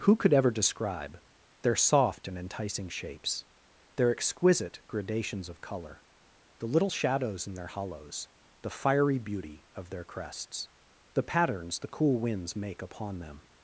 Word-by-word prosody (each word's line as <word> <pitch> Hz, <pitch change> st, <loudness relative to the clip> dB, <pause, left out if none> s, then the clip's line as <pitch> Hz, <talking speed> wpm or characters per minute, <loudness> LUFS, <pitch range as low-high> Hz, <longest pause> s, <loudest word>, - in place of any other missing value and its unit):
Who 205 Hz, +2 st, +8 dB
could 215 Hz, -, +5 dB
ever 135 Hz, -2 st, +8 dB
describe 100 Hz, -9 st, 0 dB, 0.4 s
their -, -, +3 dB
soft -, -, +5 dB
and 95 Hz, -, -7 dB
enticing 95 Hz, +1 st, -5 dB
shapes, -, -, -4 dB, 0.5 s
their 125 Hz, -1 st, +5 dB
exquisite 180 Hz, +8 st, +3 dB
gradations 105 Hz, -3 st, -4 dB
of 85 Hz, -1 st, -15 dB
color, 85 Hz, -6 st, -10 dB, 0.6 s
the -, -, -6 dB
little 160 Hz, +11 st, +3 dB
shadows 125 Hz, -, 0 dB
in 100 Hz, -, -8 dB
their 90 Hz, -1 st, -9 dB
hollows, 90 Hz, -6 st, -8 dB, 0.3 s
the -, -, -5 dB
fiery 140 Hz, 0 st, +3 dB
beauty 95 Hz, -9 st, -8 dB
of 90 Hz, -1 st, -11 dB
their 90 Hz, -2 st, -9 dB
crests, -, -, -7 dB, 0.4 s
the -, -, +2 dB
patterns 95 Hz, -, 0 dB
the -, -, -10 dB
cool 145 Hz, -5 st, +4 dB
winds 105 Hz, -6 st, -3 dB
make 100 Hz, -3 st, -6 dB
upon 95 Hz, +1 st, -8 dB
them? 75 Hz, -4 st, -13 dB
100 Hz, 150 wpm, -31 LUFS, 90-125 Hz, 0.6 s, Who